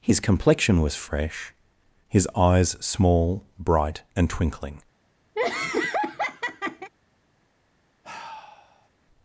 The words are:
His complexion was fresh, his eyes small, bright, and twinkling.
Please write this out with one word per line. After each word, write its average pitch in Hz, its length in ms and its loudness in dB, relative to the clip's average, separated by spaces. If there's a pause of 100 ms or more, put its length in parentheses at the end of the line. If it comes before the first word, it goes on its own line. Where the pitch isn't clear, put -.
His - 180 2
complexion 104 640 4
was 73 140 0
fresh, - 580 -8 (560)
his 92 260 2
eyes 90 440 4
small, 87 640 2 (160)
bright, 78 420 0 (140)
and 85 140 2
twinkling. 73 520 -6 (4000)